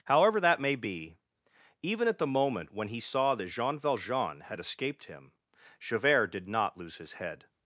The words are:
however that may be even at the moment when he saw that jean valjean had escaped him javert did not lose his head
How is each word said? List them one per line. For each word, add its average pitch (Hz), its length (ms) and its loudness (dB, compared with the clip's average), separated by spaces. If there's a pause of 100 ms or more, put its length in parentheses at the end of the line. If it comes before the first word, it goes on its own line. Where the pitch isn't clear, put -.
however 196 340 6
that 170 220 4
may 139 140 0
be 87 420 -8 (680)
even 220 240 0
at 226 100 0
the 156 100 0
moment 135 460 0
when 107 160 -4
he 117 100 -6
saw 135 360 2
that 98 120 -4
jean 127 320 -2
valjean 113 640 -2
had - 180 -10
escaped 135 460 -6
him 71 260 -16 (480)
javert 120 480 2
did 90 200 -6
not 104 300 0
lose 85 200 -12
his 82 160 -14
head 82 320 -10 (200)